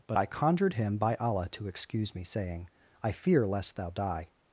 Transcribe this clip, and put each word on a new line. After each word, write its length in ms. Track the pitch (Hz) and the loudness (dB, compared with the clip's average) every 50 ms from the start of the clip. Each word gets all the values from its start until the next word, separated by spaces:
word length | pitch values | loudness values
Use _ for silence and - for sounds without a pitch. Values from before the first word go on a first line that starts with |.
| _ | _
But 120 | - 113 | 0 2
I 80 | 101 98 | 2 2
conjured 500 | - - - 143 156 175 170 196 196 135 | 0 0 2 2 4 4 4 4 2 2
him 220 | 110 110 101 104 | 2 0 0 2
by 180 | 107 107 110 120 | 2 2 0 2
Allah 340 | - 117 120 107 95 90 90 | 0 0 0 0 0 -2 -4
to 160 | - - 107 | -6 -8 -8
excuse 480 | 98 - - - - - 113 107 101 - | -8 -8 -8 -8 -4 -2 -2 -2 -2 -6
me, 80 | 92 | -10
saying, 460 | 90 - - 110 95 90 85 85 87 - _ _ _ _ _ _ | -8 -6 -4 -4 -4 -4 -6 -8 -10 -12 _ _ _ _ _ _
"I 80 | - 113 | -4 -4
fear 340 | - - - 185 180 139 113 | -4 0 2 4 6 6 4
lest 300 | 95 101 101 95 - - | 4 0 -2 -2 -4 -6
thou 160 | - 92 85 | -6 -8 -6
die." 380 | 87 104 101 95 85 80 82 - _ _ _ _ | -4 -2 -2 -2 -2 -4 -6 -10 _ _ _ _